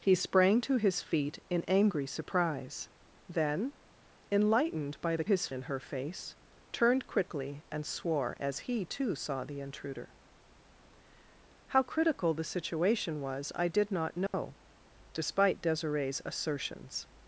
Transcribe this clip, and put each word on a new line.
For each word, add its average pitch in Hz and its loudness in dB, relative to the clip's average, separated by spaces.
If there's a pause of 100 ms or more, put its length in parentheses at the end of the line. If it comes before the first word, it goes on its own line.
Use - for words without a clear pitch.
He 190 8
sprang 190 4
to 269 0
his 196 2
feet 147 0 (140)
in 175 2
angry 185 4
surprise; 156 -2 (400)
then, 160 0 (580)
enlightened 208 2
by 165 0
the 165 0
his 190 0
in 131 -6
her 135 -4
face, - -8 (340)
turned 247 2
quickly 143 -2
and 151 -4
swore 147 -2
as 139 -4
he, 233 -2
too, 220 -2
saw 135 -4
the 139 -8
intruder. 139 -10 (1500)
How 262 4
critical 294 2
the 160 -2
situation 170 0
was 135 -4
I 175 2
did 208 2
not 165 -2
know, 139 -2 (580)
despite - 0
Desiree's 151 -2
assertions. - -6 (180)